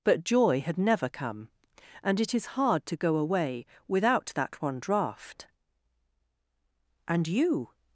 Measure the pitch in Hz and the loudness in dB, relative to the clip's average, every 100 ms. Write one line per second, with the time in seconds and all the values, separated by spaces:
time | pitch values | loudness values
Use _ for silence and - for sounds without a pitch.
0 | - 160 - 240 220 131 170 170 202 214 | 2 2 2 4 4 2 -2 0 2 2
1 | 127 - 127 107 113 _ _ - - - | 0 -4 -6 -6 -14 _ _ -20 -20 -6
2 | - 196 226 240 - 254 269 165 - 160 | -2 0 2 0 -2 0 2 0 -2 -2
3 | 170 156 151 190 147 123 - - - 190 | 0 2 2 0 0 -4 -12 -20 -2 2
4 | 220 254 - - 135 - 147 127 147 208 | 2 2 -2 -6 -6 -4 -4 -4 -2 0
5 | 139 - - - - _ _ _ _ _ | 0 -6 -18 -20 -20 _ _ _ _ _
6 | _ _ _ _ _ _ _ _ _ _ | _ _ _ _ _ _ _ _ _ _
7 | - 170 156 196 349 202 117 _ _ | -2 0 0 0 2 0 -4 _ _